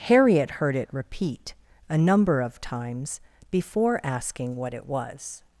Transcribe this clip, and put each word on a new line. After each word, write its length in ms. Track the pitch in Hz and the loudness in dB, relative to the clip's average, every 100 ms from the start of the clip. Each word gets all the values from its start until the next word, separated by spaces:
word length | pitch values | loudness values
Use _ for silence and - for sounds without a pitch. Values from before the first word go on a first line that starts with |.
Harriet 440 | - 247 262 170 131 | 6 6 8 4 2
heard 260 | - 147 | -2 -2
it 140 | 131 - | -2 -4
repeat 600 | 139 - - 180 117 - - _ _ - | -8 -10 -4 -4 -4 -12 -20 _ _ -4
a 80 | |
number 460 | 156 170 202 196 139 | 2 4 4 4 2
of 180 | 120 - | -2 -8
times 600 | - 120 120 123 143 - - _ - | -10 -8 -6 -8 -10 -12 -16 _ -4
before 500 | 185 - 214 233 240 | -4 -2 -2 0 0
asking 520 | 139 127 - - 123 | -2 -4 -6 -8 -8
what 180 | 123 127 | -6 -8
it 140 | 117 131 | -10 -6
was. 560 | 135 120 135 - - _ _ | -6 -6 -12 -16 -16 _ _